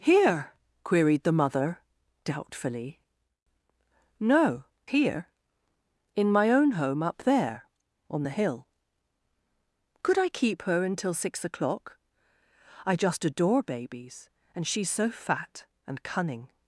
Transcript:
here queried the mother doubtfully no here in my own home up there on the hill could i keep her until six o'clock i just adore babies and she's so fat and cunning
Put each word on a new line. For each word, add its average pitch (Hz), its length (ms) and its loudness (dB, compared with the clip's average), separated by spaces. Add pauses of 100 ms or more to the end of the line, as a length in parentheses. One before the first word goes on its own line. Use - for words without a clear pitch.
here 302 500 4 (300)
queried 151 420 4
the 170 60 4
mother 151 520 0 (400)
doubtfully 127 800 -8 (1160)
no 220 460 2 (200)
here 254 460 0 (840)
in 208 180 2
my 208 160 4
own 269 220 4
home 151 320 -2
up 170 160 -4
there 170 500 0 (400)
on 147 160 -4
the 135 60 -4
hill 139 400 -4 (1300)
could 370 160 2
i 370 120 2
keep 214 320 -2
her 180 240 0
until 185 280 -2
six - 300 -6
o'clock - 560 -6 (880)
i 190 100 2
just 190 300 -2
adore 180 360 2
babies 123 680 -12 (260)
and 170 100 -4
she's 196 240 -4
so 220 220 -2
fat - 540 -6 (200)
and 135 180 -10
cunning 131 500 -6 (140)